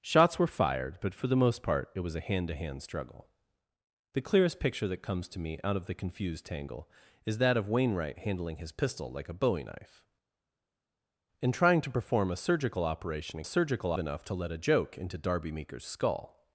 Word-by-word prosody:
Shots 165 +2 +7
were 175 - +6
fired, 65 - 0
but 100 -3 -3
for 130 - -3
the 130 - +3
most 125 -2 +5
part - - 0
it - - -5
was 85 -2 -4
a 80 - -3
hand 90 -2 -1
to 85 - -5
hand 70 -3 -7
struggle. - - -9 0.8
The 135 - 0
clearest 185 +3 +5
picture 125 -6 0
that 90 -2 -5
comes 90 -2 -3
to 90 - -10
me 80 -1 -6
out 100 0 +1
of 90 - -7
the - - -4
confused 90 -4 -6
tangle 70 -3 -8 0.3
is 110 0 -2
that 125 +1 +6
of 105 -3 0
Wainwright 110 - +1
handling 90 -7 -4
his 80 +1 -10
pistol - - -3
like - - -9
a - - -7
bowie - - +2
knife, - - -16 1.3
and 125 0 +3
trying 175 +2 +7
to 145 - -6
perform 115 -6 +1
a 90 - -3
surgical 125 - +1
operation 80 -1 -4
surgical 130 - +1
enough 75 -3 -4
to 100 - -5
let 90 -2 -4
a 85 - -5
joke 80 - +3
into 90 0 -7
Darby 85 -1 -2
Meeker's 75 -2 -9
skull. - - -3
90 Hz, 200 wpm, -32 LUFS, 80-125 Hz, 1.3 s, Shots